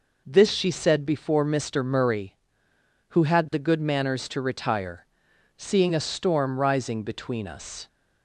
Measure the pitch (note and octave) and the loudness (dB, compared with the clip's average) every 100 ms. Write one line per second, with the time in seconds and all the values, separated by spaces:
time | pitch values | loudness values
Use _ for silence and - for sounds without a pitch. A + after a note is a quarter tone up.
0 | _ _ - D3 G#3+ - F#3 - F3 D3+ | _ _ 2 6 6 4 -2 0 2 2
1 | C#3+ C#3+ - D3+ D3 D3+ - D3 B2+ C3+ | 2 -4 0 2 2 0 -2 -4 0 2
2 | B2 G#2+ F#2+ _ _ _ _ _ _ _ | 2 0 -6 _ _ _ _ _ _ _
3 | _ F3 D#3 E3+ D#3+ D3+ C#3+ D#3+ D3+ C#3+ | _ 2 4 2 2 -4 0 0 0 0
4 | C3+ C3 - C#3 C3 - B2+ G#2+ F#2 F2 | -2 -4 -6 -6 -4 -4 -2 -2 -4 -12
5 | _ _ _ _ _ _ - G3+ F3+ D#3+ | _ _ _ _ _ _ 0 2 2 0
6 | - - F#3+ D#3 C3+ C3 C#3 C3+ B2+ A2 | -4 -4 0 0 0 0 0 0 -2 -6
7 | G#2+ - - A#2 G2 C#2+ - - - _ | -6 -10 -8 -8 -8 -12 -14 -16 -18 _
8 | _ _ | _ _